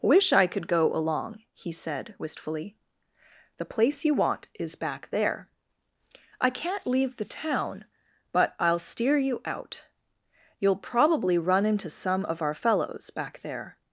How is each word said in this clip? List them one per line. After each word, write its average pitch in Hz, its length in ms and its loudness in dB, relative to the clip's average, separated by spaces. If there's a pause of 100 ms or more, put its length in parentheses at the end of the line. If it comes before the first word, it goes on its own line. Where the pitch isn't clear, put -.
"Wish 294 320 4
I 196 140 6
could 170 200 -6
go 165 260 4
along," 156 500 -2 (100)
he - 180 -8
said, 147 480 -6
wistfully. 156 580 -6 (800)
"The 165 80 -6
place - 400 2
you 302 100 4
want 151 400 0
is 165 200 -4
back 143 360 -6
there. - 380 -2 (920)
I 254 100 4
can't 359 360 -6
leave 262 300 0
the 208 80 -6
town, 160 600 -4 (460)
but - 300 2
I'll 170 180 2
steer 269 400 0
you 269 260 -2
out. - 400 -10 (760)
You'll 196 160 4
probably 233 640 2
run 185 260 2
into 208 260 0
some 190 360 -2
of 160 140 -4
our 151 140 0
fellows - 560 -2
back 139 300 -8
there." 131 380 -10 (140)